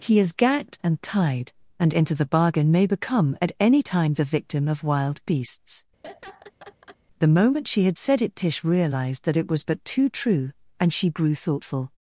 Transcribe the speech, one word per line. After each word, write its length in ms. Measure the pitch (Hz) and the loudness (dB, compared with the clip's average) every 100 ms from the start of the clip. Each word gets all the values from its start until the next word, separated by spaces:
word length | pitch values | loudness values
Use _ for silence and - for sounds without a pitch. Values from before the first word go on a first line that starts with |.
He 160 | - 214 | 4 4
is 140 | 185 | 4
gagged 480 | - 247 285 285 - | 2 0 0 -4 -4
and 160 | 180 160 | -2 -2
tied, 480 | - 208 165 127 123 _ - _ | -2 -2 0 -2 -8 _ -20 _
and 140 | 165 | 0
into 220 | 165 156 | 2 0
the 100 | 147 | 0
bargain 460 | 143 160 170 156 151 | 0 2 2 2 2
may 160 | 170 190 | 4 2
become 500 | 196 - 254 143 - | 0 -2 0 0 0
at 120 | 175 - | -4 0
any 240 | 214 285 | 2 2
time 320 | - 180 156 | 2 0 0
the 100 | 147 | 0
victim 460 | 143 151 - 147 143 | -2 -2 -2 -4 -2
of 120 | 151 | -2
wild 380 | 156 143 139 143 | -2 -2 -2 -6
beasts." 580 | - 151 123 - - - _ _ - - 381 - - _ - _ - - _ _ | -4 -4 -4 -10 -10 -12 _ _ -20 -18 -20 -20 -20 _ -20 _ -20 -20 _ _
The 80 | 156 | 4
moment 400 | 165 226 285 - | 4 4 0 -2
she 160 | 214 | 0
had 160 | 190 170 | 0 0
said 260 | - 269 | 0 0
it, 140 | 233 - | 0 -2
Tish 260 | 175 147 | -4 -2
realized 600 | 160 180 165 131 127 131 | 0 0 0 -2 -4 -4
that 120 | - 156 | -2 -2
it 120 | 156 | 0
was 160 | 156 | -4
but 200 | - 160 | -2 -6
too 240 | - - 269 | -4 0 0
true, 440 | - 240 165 131 - - _ | 0 -2 0 -2 -10 -20 _
and 160 | 175 | -2
she 160 | - 180 | 0 -2
grew 240 | 151 156 | 0 -2
thoughtful. 560 | 151 - 143 - 139 131 _ | -2 -4 -6 -4 -8 -8 _